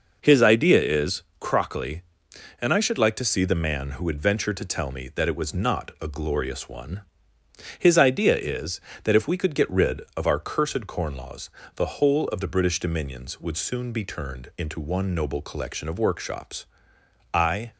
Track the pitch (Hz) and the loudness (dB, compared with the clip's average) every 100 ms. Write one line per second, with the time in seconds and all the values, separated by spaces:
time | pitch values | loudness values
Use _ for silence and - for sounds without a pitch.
0 | _ _ - 139 113 117 170 117 65 76 | _ _ 6 8 8 6 6 6 4 0
1 | 73 - _ _ - 117 87 73 64 80 | 0 -4 _ _ 0 0 0 -4 -6 -8
2 | _ _ _ - - - 123 180 214 214 | _ _ _ -20 -20 -6 0 0 0 2
3 | 113 110 127 98 92 87 80 71 69 69 | 2 2 -2 0 2 2 0 -2 -4 -4
4 | 85 73 95 107 - 98 87 - 69 65 | -4 0 0 2 -2 -4 -6 -4 -4 -6
5 | 64 80 80 82 78 90 120 80 - - | -8 -2 -2 0 -4 -2 -2 -2 -6 -10
6 | 80 73 76 73 65 65 - 60 64 98 | -8 -4 -2 -2 -2 -6 -10 -12 -8 -10
7 | - _ _ _ _ - - - 180 165 | -12 _ _ _ _ -20 -18 2 4 6
8 | 135 135 208 82 76 65 78 - - - | 6 4 2 2 0 -4 -6 -10 -14 -6
9 | - 107 - 180 - 147 - 92 73 64 | 2 2 4 -2 0 0 2 4 2 0
10 | - - 80 73 - - 151 127 107 - | -8 -2 0 0 -2 -2 -2 -4 -6 -4
11 | 78 65 65 67 - - - - 85 - | -4 -4 -10 -12 -16 -18 -20 -4 -4 2
12 | 143 147 156 98 95 95 90 - 85 82 | 2 2 0 -4 -2 0 0 0 -2 -2
13 | 69 64 64 - 90 - - 123 123 110 | -4 -8 -12 -8 -6 -4 -4 -4 -4 -6
14 | 98 - 67 64 - - 82 - 76 92 | -6 -8 -8 -8 -12 -8 -6 -6 -2 -2
15 | 98 85 73 71 - 76 64 - 78 90 | 0 0 -2 -4 -6 -8 -6 -6 -6 0
16 | 107 90 - - - - - _ _ _ | 0 0 -8 -10 -10 -14 -14 _ _ _
17 | _ _ _ 85 82 95 117 | _ _ _ 2 2 0 -6